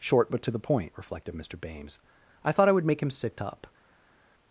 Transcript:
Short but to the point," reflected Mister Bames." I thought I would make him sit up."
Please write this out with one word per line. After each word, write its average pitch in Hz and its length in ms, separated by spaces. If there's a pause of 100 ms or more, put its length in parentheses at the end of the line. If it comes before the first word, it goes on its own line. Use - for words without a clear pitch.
Short 120 300
but 117 100
to - 100
the 117 60
point," 104 400
reflected 85 380
Mister 80 200
Bames." 78 440 (440)
I 147 80
thought 196 160
I 202 40
would 180 160
make 151 160
him 143 80
sit - 280
up." - 280 (840)